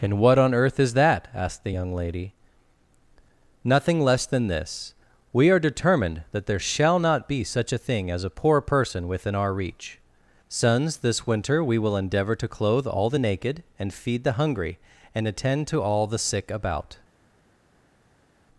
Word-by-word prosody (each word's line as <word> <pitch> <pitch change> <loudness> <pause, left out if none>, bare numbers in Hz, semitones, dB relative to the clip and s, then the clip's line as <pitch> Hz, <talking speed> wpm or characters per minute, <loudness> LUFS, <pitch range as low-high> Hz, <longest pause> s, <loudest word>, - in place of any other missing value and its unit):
"And 100 0 0
what 125 +5 +7
on 130 -1 +5
earth 130 +3 +2
is 130 -4 +3
that?" 150 +5 +4
asked 90 - -6
the 100 - -5
young 90 -1 -5
lady." 90 +2 -6 1.3
Nothing 140 +6 +3
less 125 -2 +3
than 125 -3 0
this. 85 -4 -6 0.4
We 135 +8 +7
are 190 -1 +6
determined 150 - +1
that 105 -2 -5
there 105 -2 -1
shall 155 - +3
not 160 -2 +1
be 140 -6 -2
such 120 +2 -3
a 125 - 0
thing 115 -6 -3
as 90 +2 -4
a 95 - -4
poor 155 -2 +3
person 115 -11 -1
within 95 +2 -4
our 100 -1 0
reach; 95 -3 -8 0.5
sons 120 - +1
this 120 -2 -1
winter 125 +9 +1
we 115 -1 +1
will 105 -2 0
endeavor 100 +3 -1
to 115 - -5
clothe 110 +7 0
all 100 +3 0
the 150 - 0
naked, 125 - -2 0.2
and 100 -2 -6
feed 120 +4 -4
the 145 - +1
hungry, 140 - -2 0.4
and 110 0 -2
attend 135 +8 -2
to 155 -2 0
all 105 -1 0
the 115 +1 -4
sick 105 -2 -2
about. 110 0 -6
115 Hz, 175 wpm, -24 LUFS, 100-140 Hz, 1.3 s, what